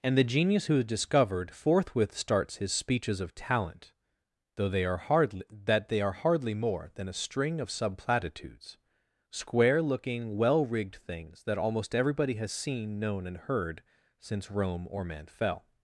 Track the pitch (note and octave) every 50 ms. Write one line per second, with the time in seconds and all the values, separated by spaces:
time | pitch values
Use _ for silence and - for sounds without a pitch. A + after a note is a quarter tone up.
0 | - C3 C3 C3 C3 A#2 A#2+ D3 E3+ F#3+ G#3 G3+ - - D#3 C3+ A#2+ A2+ A2+ G#2
1 | - - - C#3+ B2+ G2 F#2+ F2+ F2+ F#2 - - - D3+ E3 F#3+ F#3 - - B2
2 | G#2+ - - - - - A2 G2 - - - - G2+ F#2+ - - - - B2+ A#2+
3 | - - G#2 F2+ F#2+ G2 _ - - - B2+ A#2 G2 E2 - - - - _ _
4 | _ _ _ _ _ _ _ _ _ _ _ - G2+ G2 F#2 F#2+ F2+ F2+ F2+ F2
5 | - - D3 E3 D3+ A#2 G2+ F#2 - _ A2 G#2 G2 A2+ G#2+ G#2+ G#2 - A2+ G#2+
6 | G2+ G2 F#2 - - D#3+ E3+ E3 C3 A2+ G#2+ G#2+ A2+ A#2 G2 E2 D#2+ - - -
7 | F#2+ F#2+ F#2 - - - - C3+ C3+ D#3 E3 D#3+ B2 - - - A#2 G#2+ F#2+ -
8 | - - A#2+ A#2+ F#2 D#2 - - D2 C2+ A1+ - - - - _ _ _ _ _
9 | _ _ _ _ _ _ - - - - - A#2+ A#2 B2 C#3 D#3+ E3 D3 C3 B2
10 | - C3 A#2+ A#2+ A#2 A2+ G#2 G#2 A2+ A#2+ D3 D#3+ D3 A#2 A#2 A2+ G#2 F#2+ - -
11 | _ - F2 E2 D#2+ D#2 D#2+ - _ A2 G#2 F#2+ G2 A2 A2 - - - - A#2+
12 | B2+ C#3+ D3 D3+ D3 C3 A#2+ G#2+ A2 G2+ - - - D3 C3+ A#2+ A2 G#2+ G#2+ G#2
13 | G#2+ G#2+ G2+ F#2+ F2+ F2+ F2+ E2+ - - C#3 A2+ F2 E2 D#2+ - _ _ _ _
14 | _ _ _ _ - - A2 G2+ F#2 - G2 G2+ G2 F#2 F2+ F2 F2 - F#2+ G2+
15 | F#2 E2+ D#2 D2+ D#2+ - - - A2+ G2 D#2 - _ _ _ _